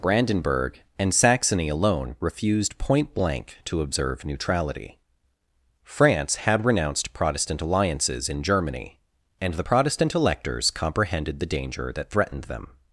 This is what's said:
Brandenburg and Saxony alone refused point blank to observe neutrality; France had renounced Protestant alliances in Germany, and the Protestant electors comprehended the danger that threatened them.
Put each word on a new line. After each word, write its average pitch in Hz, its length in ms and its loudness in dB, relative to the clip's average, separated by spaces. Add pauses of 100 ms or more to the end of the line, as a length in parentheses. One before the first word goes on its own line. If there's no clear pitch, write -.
Brandenburg 85 800 2 (160)
and 95 160 2
Saxony 107 560 4
alone 76 500 0
refused 104 580 0
point 143 360 0
blank 78 520 -2
to 82 160 -2
observe 67 440 -4
neutrality; 73 720 -4 (880)
France 104 540 2
had 107 280 0
renounced 85 480 0
Protestant 78 480 -2
alliances 80 640 0
in 71 140 -4
Germany, 73 580 -2 (400)
and 90 140 -2
the 85 100 -4
Protestant 139 540 2
electors 76 560 0
comprehended 78 680 -2
the 85 120 -2
danger 64 440 -4
that 73 140 -8
threatened 73 340 0
them. - 340 -12 (140)